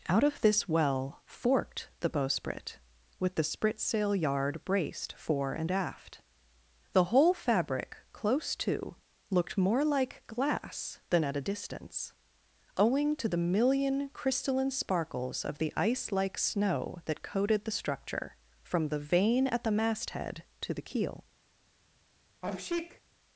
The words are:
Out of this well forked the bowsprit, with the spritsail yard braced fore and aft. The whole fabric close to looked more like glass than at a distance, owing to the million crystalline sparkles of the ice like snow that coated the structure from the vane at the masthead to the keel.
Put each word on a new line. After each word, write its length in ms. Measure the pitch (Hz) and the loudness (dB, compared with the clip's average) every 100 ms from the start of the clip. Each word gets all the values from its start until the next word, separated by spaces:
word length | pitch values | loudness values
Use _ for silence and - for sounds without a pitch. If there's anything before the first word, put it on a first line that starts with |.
| - | 2
Out 160 | 185 | 4
of 180 | 285 - | 4 4
this 260 | 214 208 - | 2 2 0
well 540 | 165 147 131 135 - | 2 2 0 -4 -10
forked 640 | _ - 240 262 - - - _ | _ -2 2 2 0 -10 -12 _
the 100 | 165 | -2
bowsprit, 680 | 147 135 - - - - - - _ _ _ | 0 0 -2 -4 -8 -8 -16 -20 _ _ _
with 160 | 185 | -2
the 80 | 175 | 0
spritsail 720 | 156 - 214 - - 214 208 | -2 0 -2 0 -2 0 0
yard 480 | 202 151 139 139 139 | 2 0 0 -2 -4
braced 480 | - 196 160 - - | -2 -2 -2 -6 -12
fore 400 | - - 143 139 | -10 -2 0 0
and 180 | 135 160 | -2 -2
aft. 500 | 190 165 - - - _ _ _ _ _ _ _ | -2 -2 -8 -18 -20 _ _ _ _ _ _ _
The 120 | 190 | 2
whole 280 | 180 240 330 | 6 6 6
fabric 640 | 359 - 208 160 131 - - _ | 4 2 2 2 -2 -4 -14 _
close 440 | - 208 277 - - | -2 0 0 0 -4
to 380 | - 156 - - _ _ _ | -2 -2 -4 -12 _ _ _
looked 280 | 180 175 - | 0 2 2
more 280 | 185 240 | 2 4
like 380 | 302 285 262 - - | 2 2 0 -4 -10
glass 720 | 226 285 - 175 - - - _ | -2 0 0 -4 -10 -10 -12 _
than 140 | 170 | 2
at 140 | 147 143 | 2 -2
a 100 | 143 | -2
distance, 680 | 202 - - - - - _ _ _ _ _ _ - | -6 -8 -10 -10 -12 -12 _ _ _ _ _ _ 2
owing 380 | 220 277 294 302 | 4 4 2 0
to 120 | 202 | 0
the 80 | 170 | 0
million 720 | 170 190 247 277 277 269 277 | 2 4 4 4 2 0 -4
crystalline 640 | - 269 262 - 262 269 | -2 -2 -2 0 0 0
sparkles 720 | 262 - 180 156 127 127 - | -2 -2 -2 0 -4 -4 -4
of 140 | - 147 | -6 -2
the 120 | 160 - | -4 0
ice 340 | 185 254 - | 0 -2 -2
like 260 | 190 196 - | -2 -2 -2
snow 600 | - 202 208 139 - 170 | -2 0 0 0 -2 -6
that 160 | - 156 | -6 -6
coated 440 | - 196 202 214 | -4 -2 2 0
the 60 | 214 | 0
structure 680 | - - 139 - - - - _ _ | -4 -4 -6 -6 -6 -6 -12 _ _
from 260 | - 170 151 | -2 0 0
the 100 | 147 | -2
vane 480 | 147 175 208 247 262 | 2 2 4 2 2
at 160 | 233 | 0
the 80 | 226 | 0
masthead 720 | 208 220 220 - - - - - _ | 0 0 -2 -6 -6 -6 -8 -12 _
to 120 | - | -6
the 80 | 160 | -6
keel. 440 | - 240 180 - _ _ _ _ _ _ _ _ _ _ _ _ 196 190 - 339 330 - _ _ _ | -4 -4 -2 -4 _ _ _ _ _ _ _ _ _ _ _ _ -8 -6 -4 -4 -6 -16 _ _ _